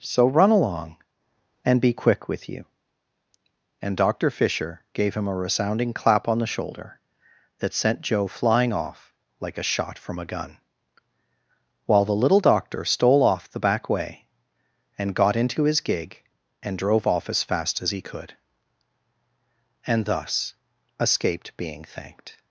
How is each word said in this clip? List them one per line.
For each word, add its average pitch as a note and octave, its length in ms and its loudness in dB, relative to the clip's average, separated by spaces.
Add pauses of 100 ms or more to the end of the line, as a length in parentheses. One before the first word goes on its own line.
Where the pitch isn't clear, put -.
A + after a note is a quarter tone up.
So - 220 2
run D3+ 240 4
along, F2+ 460 0 (680)
and B2+ 160 4
be B2 140 4
quick - 340 2
with - 220 -6
you," F2 160 -10 (1120)
and G2+ 160 -4
Doctor G#2+ 360 2
Fisher E2+ 520 -2 (100)
gave G#2 200 0
him G#2 140 -2
a G2 80 -2
resounding G#2+ 580 -2
clap G#2+ 340 2
on A2+ 120 0
the A#2 80 0
shoulder, - 500 -8 (640)
that - 160 -4
sent - 260 0
Joe G#2 240 0
flying A#2 480 2
off D#2 400 -6 (260)
like F2 200 -8
a D#2 40 -6
shot - 360 -4
from F2+ 180 -8
a F2 80 -8
gun, E2+ 320 -10 (1300)
while G#2 200 4
the G#2 100 0
little C#3+ 240 4
doctor G#2+ 440 2
stole C3 380 4
off G2 260 2
the - 120 -10
back G#2 300 0
way, E2+ 360 -4 (720)
and G2+ 160 -4
got G2+ 220 2
into B2+ 300 0
his D3+ 160 0
gig, E2+ 420 -6 (400)
and F#2+ 160 -6
drove G#2 260 2
off F2+ 240 0
as G#2 140 -4
fast E2+ 400 -4
as - 80 -4
he G2 100 -6
could, - 320 -12 (1500)
and A2+ 200 0
thus - 500 -4 (440)
escaped - 580 -2
being D#2 260 -10
thanked. - 560 -18 (100)